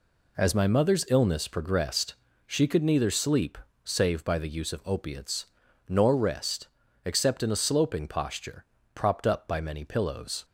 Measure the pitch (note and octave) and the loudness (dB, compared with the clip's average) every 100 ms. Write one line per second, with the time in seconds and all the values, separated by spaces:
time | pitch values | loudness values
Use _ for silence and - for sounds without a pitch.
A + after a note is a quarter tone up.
0 | _ _ _ - F#2+ G#2 G2 A#2+ D#3 F#3+ | _ _ _ 0 2 2 4 4 4 2
1 | - B2+ A2 D#2 - - D#2 F#2 D2 - | 2 4 4 2 -2 -6 0 0 0 -4
2 | - - _ _ _ - C#3+ F3 D#3 D3+ | -6 -10 _ _ _ 0 2 4 4 2
3 | A2 - C#3+ D3 D#2 - - _ - - | 2 0 0 0 0 -8 -20 _ -8 0
4 | F#2 D#2+ - E2+ D#2 D#2+ D2+ D#2+ - F#2+ | 2 2 -2 -2 -2 -6 -6 -8 -4 -4
5 | D#2 C#2 C#2 - - _ _ _ - F#2+ | -4 -10 -8 -8 -10 _ _ _ -2 4
6 | A2+ C#3 G#2 C2+ - - - _ _ _ | 4 4 0 -2 -6 -8 -12 _ _ _
7 | F#2 - C3+ B2+ A2+ G2+ - D3 D#3+ E2 | -4 0 0 0 -2 0 2 2 2 -2
8 | D2 - C#2+ - - - _ _ _ - | -4 -6 -6 -8 -12 -16 _ _ _ -2
9 | G#2 - A2 - - D#2+ D#2 D2+ D2 A#2+ | -2 2 0 0 -2 -4 -4 -8 -4 -2
10 | F2 B1 - - - | -2 -4 -10 -12 -10